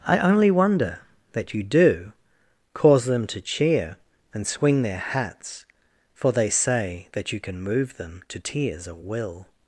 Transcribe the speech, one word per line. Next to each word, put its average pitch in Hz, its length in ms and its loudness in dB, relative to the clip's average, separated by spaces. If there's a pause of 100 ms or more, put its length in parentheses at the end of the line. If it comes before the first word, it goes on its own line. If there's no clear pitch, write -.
I 170 100 4
only 208 320 4
wonder 180 500 2 (340)
that 113 200 -6
you 107 100 -4
do 107 500 4 (600)
cause 139 320 6
them 123 220 0
to 98 140 -10
cheer, 143 560 -2 (360)
and 104 140 -6
swing 143 340 2
their 101 160 -2
hats, - 680 -8 (480)
for - 180 0
they 113 180 0
say 101 640 -2
that - 180 -6
you 107 80 -6
can 92 220 -10
move 120 360 -2
them 87 320 -14
to - 100 -12
tears 92 500 -6
at 85 100 -14
will." 92 520 -10 (180)